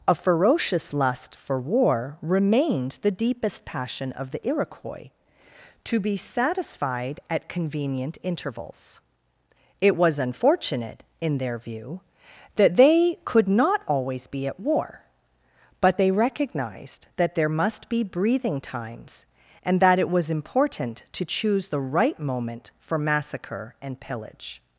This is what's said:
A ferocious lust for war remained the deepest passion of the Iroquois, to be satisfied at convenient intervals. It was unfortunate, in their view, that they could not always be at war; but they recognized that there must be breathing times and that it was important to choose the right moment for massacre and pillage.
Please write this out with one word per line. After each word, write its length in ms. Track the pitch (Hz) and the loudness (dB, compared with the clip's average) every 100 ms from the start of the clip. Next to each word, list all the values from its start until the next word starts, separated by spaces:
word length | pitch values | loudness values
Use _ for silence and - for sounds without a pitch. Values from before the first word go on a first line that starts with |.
| - | 2
A 80 | |
ferocious 760 | 165 190 170 202 320 - 170 - | 2 2 4 4 4 2 -2 -2
lust 440 | 147 131 131 - - | 0 0 -2 -12 -20
for 160 | - 131 | -6 -4
war 560 | 127 233 208 120 131 156 | 0 2 2 2 -2 -10
remained 800 | 160 190 196 220 320 156 254 - | 0 2 4 4 2 0 -2 -2
the 100 | 208 | -4
deepest 540 | 185 233 240 214 - - | 0 -2 -2 -4 -6 -10
passion 480 | 147 127 - 131 | -8 -8 -6 -8
of 180 | 131 131 | -6 -8
the 140 | - 233 | -6 -4
Iroquois, 640 | 302 190 - 120 - 127 _ _ _ _ - - _ | -2 -4 -8 -12 -12 -16 _ _ _ _ -20 -20 _
to 160 | - 226 | -4 -2
be 160 | 202 202 | 0 -4
satisfied 1040 | - - 262 370 - - 139 123 127 151 - | -4 -2 -2 -2 -6 -4 -4 -2 -6 -8 -4
at 200 | 165 - | -6 -4
convenient 680 | 175 160 147 139 131 135 - | -4 -4 -2 -2 -2 -4 -6
intervals. 760 | 180 170 143 117 82 - - - _ _ _ _ _ _ _ _ | -6 -6 -6 -8 -12 -16 -20 -20 _ _ _ _ _ _ _ _
It 140 | 196 160 | 2 4
was 240 | 170 147 | 2 2
unfortunate, 840 | 127 - 254 349 - 131 113 - _ _ | -2 2 2 2 -2 -4 -4 -12 _ _
in 180 | 165 139 | -2 0
their 200 | 127 120 | -2 -4
view, 420 | 117 110 113 185 _ _ - - - - | -8 -10 -10 -12 _ _ -20 -20 -8 4
that 200 | 202 180 | 4 8
they 420 | 277 330 349 - | 8 8 4 0
could 240 | - 226 196 | 2 2 4
not 340 | 202 311 415 - | 4 4 0 0
always 400 | 139 127 131 - | -2 -2 -6 -6
be 180 | 139 135 | -6 -4
at 100 | - | -4
war; 460 | 233 311 - - _ _ _ _ _ _ _ _ | 0 0 -2 -12 _ _ _ _ _ _ _ _
but 180 | 190 185 | 2 4
they 140 | 190 | 2
recognized 960 | 190 240 - 285 156 117 98 131 - - - | 4 0 0 -4 -2 -6 -8 -16 -18 -16 -2
that 180 | 175 | 0
there 160 | - 156 | 2 0
must 400 | 156 190 - - | 2 0 -2 -4
be 140 | 233 | -2
breathing 560 | 196 175 208 254 226 143 | -2 0 2 2 0 -4
times 680 | - 123 113 117 120 - _ _ _ - | -6 -10 -10 -14 -18 -20 _ _ _ -8
and 160 | 190 185 | 0 4
that 180 | 185 180 | 6 6
it 120 | 165 | 4
was 200 | 180 151 | 0 0
important 760 | 156 - 254 285 - 123 113 - | -4 -2 0 0 -2 -6 -6 -14
to 120 | - 175 | -8 -6
choose 440 | - 214 202 180 | -2 0 0 0
the 120 | 147 | -4
right 400 | 131 151 240 - | -2 0 0 -2
moment 520 | 147 127 117 117 - _ | -4 -4 -4 -8 -16 _
for 140 | _ 156 | _ -2
massacre 800 | 151 151 143 135 - 101 110 _ | 0 -2 -2 -10 -8 -10 -10 _
and 200 | 135 127 | -12 -12
pillage. 600 | - 120 107 - - - _ | -8 -8 -8 -14 -16 -16 _